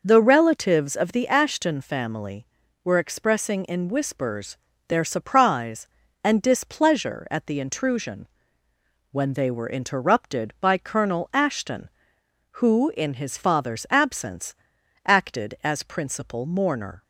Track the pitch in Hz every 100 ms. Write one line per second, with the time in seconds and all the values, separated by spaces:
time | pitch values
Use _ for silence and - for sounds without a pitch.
0 | 185 226 220 285 330 302 - 160 143 -
1 | 170 247 247 277 294 - 175 143 - 139
2 | 113 110 101 101 - _ _ _ 180 180
3 | 160 - 220 214 - 196 185 180 180 254
4 | 294 - 123 104 101 - _ _ _ 165
5 | 156 180 - 269 240 135 117 110 - _
6 | _ _ 208 220 254 254 - - 311 294
7 | 120 - - 156 - 143 135 - 262 240
8 | - 101 95 _ _ _ _ _ _ _
9 | _ 139 139 135 131 117 117 131 123 135
10 | 135 233 _ 123 110 _ 190 190 - 220
11 | 202 170 - 269 285 - - 123 - _
12 | _ _ _ _ _ - 240 226 294 -
13 | 151 127 139 - 185 156 127 113 - 277
14 | 294 - 107 90 - - _ _ _ _
15 | - 196 - 123 104 - 151 147 - -
16 | 139 - - 117 139 185 190 127 101 110